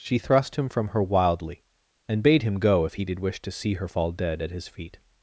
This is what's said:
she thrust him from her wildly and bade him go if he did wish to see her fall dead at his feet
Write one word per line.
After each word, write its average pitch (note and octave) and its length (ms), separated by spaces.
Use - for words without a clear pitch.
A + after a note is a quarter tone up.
she B2 140
thrust C3 380
him C#3 120
from A2 220
her G#2+ 140
wildly F2 580
and G#2+ 160
bade D3+ 180
him G#2+ 160
go F#2+ 280
if D#2+ 100
he G2 100
did F#2 140
wish F#2+ 240
to F#2+ 80
see G2+ 240
her F2+ 120
fall E2+ 280
dead E2+ 280
at E2 80
his F2+ 200
feet - 280